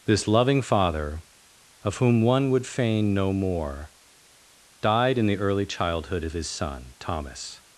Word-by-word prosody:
This 105 -1 +2
loving 125 +6 +4
father, 80 - 0 0.6
of - - -3
whom 120 -3 +4
one 130 +3 +3
would 130 -1 +2
fain 110 -5 0
know 95 -1 0
more, 80 -6 -4 0.9
died 120 +4 +3
in 110 -3 +3
the 100 0 +1
early 100 0 0
childhood 85 -1 -3
of 80 - -6
his 85 -2 -5
son 65 -5 -7
Thomas. 70 -5 -8
100 Hz, 145 wpm, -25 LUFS, 80-115 Hz, 0.9 s, loving